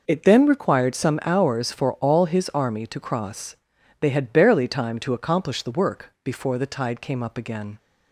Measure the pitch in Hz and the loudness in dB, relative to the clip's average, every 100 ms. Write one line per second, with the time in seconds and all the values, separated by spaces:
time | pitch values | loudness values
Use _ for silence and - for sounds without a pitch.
0 | - 147 190 226 294 285 - 135 127 - | -2 2 6 8 6 2 2 2 2 0
1 | 165 151 - 185 165 117 123 - 131 - | 0 0 0 2 2 0 -4 -2 -2 0
2 | 139 160 180 185 185 147 127 107 117 139 | 2 2 4 0 -2 -4 -2 -4 -8 -10
3 | - 127 101 104 - - _ _ _ _ | -6 -6 -6 -10 -16 -18 _ _ _ _
4 | 151 139 127 156 214 185 123 147 117 113 | -2 0 2 4 6 4 0 -4 -4 -6
5 | - 120 - 175 151 123 - 127 185 104 | -4 -4 -2 -2 -2 -8 -6 -2 -2 -4
6 | - _ - 120 139 123 135 - 123 120 | -18 _ -10 -6 -4 -4 -6 -6 -6 -6
7 | - 131 117 - 113 110 104 107 _ _ | -8 -6 -6 -8 -10 -10 -10 -14 _ _
8 | _ | _